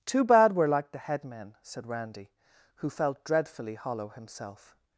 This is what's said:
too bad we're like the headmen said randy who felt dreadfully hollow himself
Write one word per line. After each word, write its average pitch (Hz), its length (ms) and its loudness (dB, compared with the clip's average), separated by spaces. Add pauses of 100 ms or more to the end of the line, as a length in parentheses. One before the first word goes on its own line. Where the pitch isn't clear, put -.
too 269 180 2
bad 220 300 8
we're 170 140 4
like 147 240 0
the 135 80 -12
headmen 120 640 -8
said 113 260 -14
randy 113 440 -10 (440)
who 151 140 -6
felt 143 360 -2
dreadfully 147 520 -2
hollow 107 340 -8
himself 107 680 -16 (220)